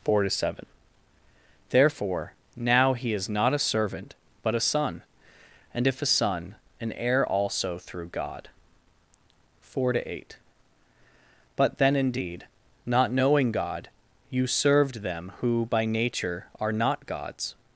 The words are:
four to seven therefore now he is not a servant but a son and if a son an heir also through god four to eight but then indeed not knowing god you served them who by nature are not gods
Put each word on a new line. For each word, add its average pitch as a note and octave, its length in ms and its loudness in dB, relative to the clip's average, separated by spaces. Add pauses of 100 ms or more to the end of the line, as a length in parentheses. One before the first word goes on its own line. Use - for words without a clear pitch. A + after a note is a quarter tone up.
four G#2 200 2
to G2 80 0
seven - 340 -4 (1040)
therefore G2+ 640 2 (240)
now B2 360 4
he A#2 200 -2
is F#2+ 160 -2
not A2 240 2
a D3 60 -2
servant G2+ 560 -2 (300)
but A2 100 2
a A2+ 60 0
son C3 420 -2 (720)
and B2 120 0
if C3+ 140 0
a C3+ 60 -2
son F#2+ 480 -2 (260)
an A2+ 120 -6
heir B2 340 0
also G2 560 -2
through E2+ 280 -10
god - 400 -6 (1200)
four B2+ 200 0
to A#2 180 -2
eight - 260 -10 (1200)
but - 220 2
then C#3 160 4
indeed B2 500 -2 (400)
not A#2+ 260 2
knowing C3 400 4
god F2 380 -4 (400)
you B2+ 160 0
served C#3 560 2
them F2+ 300 -6 (100)
who A#2 240 2
by A2+ 200 2
nature A2 600 -2 (160)
are A2 120 0
not A#2 340 0
gods - 500 -8 (180)